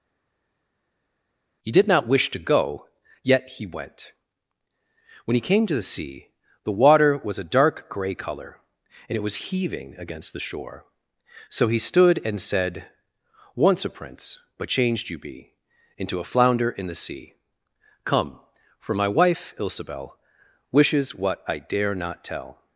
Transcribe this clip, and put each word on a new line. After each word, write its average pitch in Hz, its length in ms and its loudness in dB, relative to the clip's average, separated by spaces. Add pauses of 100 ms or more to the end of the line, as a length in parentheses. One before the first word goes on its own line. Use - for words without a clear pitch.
(1600)
He 113 100 -8
did 196 160 6
not 165 200 4
wish 131 240 2
to - 80 -6
go, 80 480 0 (360)
yet 127 340 2
he 107 80 -10
went. 78 480 -12 (1120)
When 120 100 0
he 120 60 2
came 208 260 2
to 160 80 0
the 104 80 -2
sea, 69 460 -6 (340)
the 110 80 -2
water 143 520 6
was 101 140 -4
a 95 60 -6
dark 135 440 2
grey 95 280 -4
colour, - 440 -10 (480)
and 107 80 -4
it 107 60 -2
was - 280 -4
heaving 95 480 -6
against 82 360 -10
the - 60 -10
shore. - 460 -10 (640)
So - 180 2
he 113 120 2
stood 180 460 4
and 104 160 -2
said: 90 440 -2 (680)
'Once 170 320 2
a - 40 -2
prince, - 500 -12 (180)
but 90 120 -8
changed 120 400 0
you 85 80 -8
be 65 360 -16 (440)
Into 95 220 -6
a 85 100 -8
flounder 123 420 4
in 95 160 -8
the 85 80 -6
sea. 67 380 -6 (720)
Come! 78 360 -2 (380)
for - 160 -4
my 101 120 0
wife, 165 520 0
Ilsebel, 73 580 -6 (540)
Wishes 143 420 2
what 95 340 -4
I 80 120 -4
dare 101 340 -2
not 87 300 -6
tell. 67 400 -10 (120)